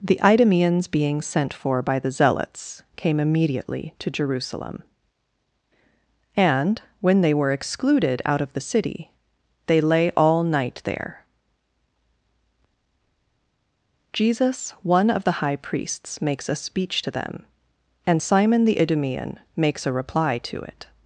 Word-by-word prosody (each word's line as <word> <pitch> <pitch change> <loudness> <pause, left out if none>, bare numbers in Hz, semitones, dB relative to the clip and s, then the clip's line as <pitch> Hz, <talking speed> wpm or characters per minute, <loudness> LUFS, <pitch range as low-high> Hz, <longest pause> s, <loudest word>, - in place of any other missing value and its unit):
The 190 -1 +2
Idumeans 180 -5 +5
Being 150 -1 -1
Sent 150 -3 -2
For 130 -2 -2
By 135 +1 0
The 130 - -3
Zealots, 130 - -1
Came 155 -3 0
Immediately 155 0 -1
To - - -4
Jerusalem; 135 -2 -5 1.5
And 185 - +2 0.2
When 190 0 +5
They 155 -4 +3
Were 145 -2 +1
Excluded 195 - 0
Out 145 -1 +1
Of 140 -1 -6
The 140 - -5
City, 185 - -3 0.6
They 165 -1 +5
Lay 165 +2 +3
All 160 +1 +5
Night 145 -7 -2
There. - - -7 2.9
Jesus 235 +4 0
One 185 +4 +4
Of 195 -4 -2
The 180 -2 0
High 140 -1 -1
Priests - - -6
Makes 145 -4 -3
A 140 - 0
Speech 170 +4 -3
To - - -6
Them; - - -8 0.6
And 165 -3 +3
Simon 215 +6 +4
The 220 - +3
Idumean 150 -5 -1 0.2
Makes 150 -3 0
A 135 - 0
Reply 135 +1 -1
To - - -8
It. - - -16
160 Hz, 130 wpm, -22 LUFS, 140-185 Hz, 2.9 s, Idumeans